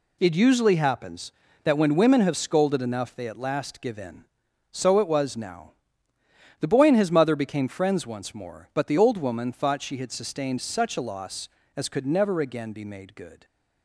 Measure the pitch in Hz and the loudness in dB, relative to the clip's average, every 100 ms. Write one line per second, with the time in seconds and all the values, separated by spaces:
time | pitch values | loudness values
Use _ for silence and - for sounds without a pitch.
0 | _ _ 180 160 247 247 226 170 143 120 | _ _ 0 4 4 6 4 4 2 -2
1 | 92 85 - _ _ _ - 147 151 147 | -10 -14 -16 _ _ _ -2 2 2 4
2 | 233 269 185 - - 156 147 139 123 123 | 6 6 4 0 0 2 2 0 -2 -4
3 | 123 - 120 104 131 143 131 - 131 104 | -6 -8 -12 -8 -6 -6 -8 -10 -10 -10
4 | 92 80 _ _ _ _ _ - 185 196 | -14 -16 _ _ _ _ _ -2 2 2
5 | 185 151 139 120 101 85 73 _ _ _ | 2 -2 -2 -6 -12 -14 -20 _ _ _
6 | _ _ _ _ _ _ 156 233 302 233 | _ _ _ _ _ _ 2 6 6 6
7 | 185 165 156 147 139 147 131 - 185 190 | 6 4 4 2 -2 -2 -4 -2 -2 -2
8 | 120 107 92 107 90 80 - - 147 147 | -4 -12 -12 -12 -14 -16 -6 -4 0 4
9 | 226 202 135 117 123 - 143 143 - 127 | 4 2 -4 -2 -6 -2 -2 -2 -6 -10
10 | 127 - 117 - 135 123 - - 233 - | -10 -10 -10 -8 -6 -6 -4 -4 -2 -4
11 | 117 95 92 - - _ _ - 135 139 | -8 -10 -10 -12 -14 _ _ -10 -6 -6
12 | 135 175 202 175 139 120 113 107 104 101 | -2 0 0 -2 -4 -8 -10 -10 -12 -12
13 | 98 - 85 78 _ _ _ _ | -16 -18 -18 -20 _ _ _ _